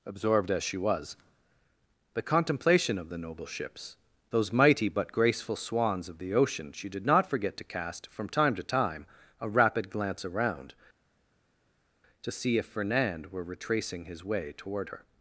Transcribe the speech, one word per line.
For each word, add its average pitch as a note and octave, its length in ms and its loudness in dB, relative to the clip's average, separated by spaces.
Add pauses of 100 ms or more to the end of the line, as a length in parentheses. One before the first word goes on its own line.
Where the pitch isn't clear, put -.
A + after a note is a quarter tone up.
Absorbed G2+ 440 2
as F2+ 140 0
she - 140 -4
was F2+ 380 -2 (1000)
the A#2 80 -2
contemplation D#3+ 760 4
of E2 120 -10
the E2+ 100 -6
noble E2 260 -8
ships - 520 -10 (340)
those A2+ 200 2
mighty B2+ 380 6
but F2+ 220 -2
graceful A2+ 440 0
swans G2 540 -2
of E2 80 -14
the F#2 160 -6
ocean F#2 400 2
she - 160 -10
did F#2+ 160 -8
not D#3+ 240 4
forget G2+ 280 -2
to - 80 -12
cast, E2+ 420 -8
from G#2 220 -8
time D3 260 2
to F2 80 -8
time, E2+ 420 -2 (360)
a A#2 80 -6
rapid A2 400 4
glance G2+ 340 -4
around, F2 500 -2 (1500)
to A#2+ 100 -6
see A#2+ 240 0
if G2+ 80 2
Fernand G2+ 600 -2
were F2+ 180 -8
retracing F2+ 640 -4
his E2+ 180 -12
way F#2 320 -4
toward G2 340 -6
her. - 160 -14 (160)